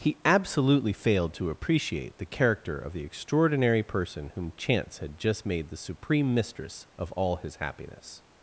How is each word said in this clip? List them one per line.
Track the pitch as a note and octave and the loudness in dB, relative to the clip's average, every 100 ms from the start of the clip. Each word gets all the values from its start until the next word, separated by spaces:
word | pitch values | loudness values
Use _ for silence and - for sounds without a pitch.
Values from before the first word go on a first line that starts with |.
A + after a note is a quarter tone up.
He | - - | 0 2
absolutely | D3+ F#3+ F#3 - C3 C#3+ G#2+ | 4 4 4 2 4 4 4
failed | F#2+ A#2 G2 E2 | 0 2 4 2
to | - F2+ | -2 -4
appreciate | D2+ - D#3+ - D#2 B1 - | -2 0 0 0 -6 -6 -10
the | |
character | - - B2 G#2 - | -12 2 2 2 -4
of | D2 D2+ | -6 -6
the | F2 | -8
extraordinary | D2 - - D3 D#3+ D3 B2 A2+ | -10 -12 -2 2 2 4 4 4
person | G#2 G2+ F2 - C#2+ | 2 -2 -4 -6 -10
whom | - E2+ | -8 -8
chance | - - A2 - - | -6 0 0 0 -10
had | D2 D2 | -12 -2
just | G#2+ G#2+ | -2 -2
made | G#2 F2 D#2 | -2 -4 -4
the | - | -10
supreme | - F2 - D3+ C#3 | -10 -12 -2 0 2
mistress | A#2+ G#2+ - - - - - | 0 0 -8 -14 -14 -18 -10
of | F2 | -8
all | - F#2+ | -2 -2
his | E2+ D#2 - | -2 -6 -8
happiness. | D2+ - C#2+ - - - _ _ | -8 -8 -14 -16 -20 -20 _ _